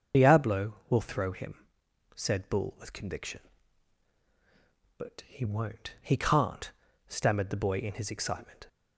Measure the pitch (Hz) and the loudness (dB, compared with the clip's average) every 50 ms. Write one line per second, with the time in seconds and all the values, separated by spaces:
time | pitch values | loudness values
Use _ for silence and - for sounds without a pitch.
0 | _ _ - 135 127 131 156 160 135 113 101 95 101 110 - - _ _ 123 113 | _ _ 4 6 8 8 8 8 6 2 0 0 -2 -6 -8 -14 _ _ 0 0
1 | - - - - 95 92 92 - - - - - _ _ _ _ _ _ _ _ | 2 -2 -4 -4 -4 -4 -4 -8 -10 -12 -12 -18 _ _ _ _ _ _ _ _
2 | _ _ _ - - - 107 95 95 _ 113 101 95 95 - - - - - - | _ _ _ -8 -2 -2 -2 -2 -2 _ -2 -2 -2 -2 -8 -12 -18 -16 -12 -10
3 | 107 95 87 - - - - - _ - _ _ _ _ _ _ _ _ _ _ | -8 -8 -8 -8 -8 -10 -12 -14 _ -20 _ _ _ _ _ _ _ _ _ _
4 | _ _ _ _ _ _ _ _ _ _ _ _ _ _ _ _ _ _ _ _ | _ _ _ _ _ _ _ _ _ _ _ _ _ _ _ _ _ _ _ _
5 | - - _ - - _ - - 123 107 101 107 113 101 - - _ - - - | -14 -14 _ -20 -20 _ -8 -6 -4 -4 -2 -4 -4 -6 -8 -12 _ -16 -16 -16
6 | - - 139 - - - - 151 123 87 - - - - _ _ _ _ _ _ | 0 0 0 2 4 4 4 4 4 2 -4 -10 -14 -16 _ _ _ _ _ _
7 | _ _ - - - 120 104 101 98 98 113 98 107 98 95 98 - 104 95 - | _ _ -8 0 0 2 2 2 -2 -2 -4 -2 -2 -2 -2 -2 -4 -6 -6 -6
8 | 104 - 107 - - - 98 - - - - - - - _ _ _ _ _ | -8 -8 -8 -8 -6 -6 -6 -6 -8 -20 -20 -20 -20 -20 _ _ _ _ _